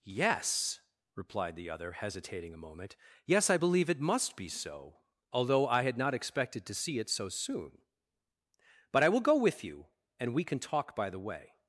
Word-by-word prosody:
"Yes," 95 -2 +1 0.3
replied 85 - -6
the 85 +1 -11
other, 85 +2 -8
hesitating 95 -5 -8
a - - -17
moment; 80 +4 -14 0.3
"yes 205 +4 +5
I 185 - +6
believe 175 0 +3
it 175 -5 +1
must 185 - +1
be 95 -3 -10
so, 75 -2 -9 0.3
although 135 +3 +3
I 125 -1 +4
had 125 -1 -1
not 135 +2 +1
expected 125 -4 -3
to 105 - -8
see 130 - -2
it 110 - -5
so 100 - -1
soon. 270 - -6 1.1
But - - +5
I - - +9
will 250 - +4
go 300 +4 +6
with 240 -8 +2
you, 75 0 -12 0.3
and 120 0 -3
we 165 +3 +1
can 145 -3 -3
talk 150 +2 -3
by 95 - -2
the 95 - -10
way." 105 +3 -10
120 Hz, 190 wpm, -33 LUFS, -, 1.1 s, I